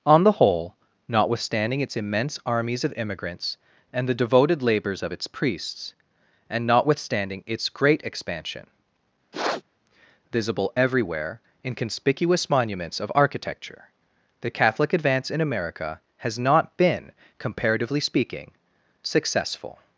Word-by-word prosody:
On 155 +3 +8
the 215 +1 +8
whole, 85 - +3 0.3
notwithstanding 115 +2 +1
its 135 - -4
immense 110 +5 -2
armies 120 0 -1
of 155 - 0
immigrants 100 -6 -5 0.4
and 125 +1 -2
the 130 - +2
devoted 130 +5 +4
labors 105 -5 +1
of - - -4
its - - -5
priests, - - -4 0.6
and 115 +1 -2
notwithstanding 120 -7 +2
its 115 0 -2
great 145 +2 +3
expansion, - - -7 1.7
visible 110 -4 -1
everywhere 120 -7 +1 0.2
in 125 -1 -4
conspicuous 170 - +1
monuments 100 - 0
of 105 - -5
architecture, 145 -1 0 0.6
the - - -4
Catholic 150 - +3
advance 135 -6 +2
in 150 +2 0
America 85 - -3 0.2
has 120 -1 -4
not 135 +6 +3
been, 180 -3 +2 0.3
comparatively 115 +6 0
speaking, - - -1 0.5
successful. - - -1
120 Hz, 115 wpm, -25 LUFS, 105-145 Hz, 1.7 s, On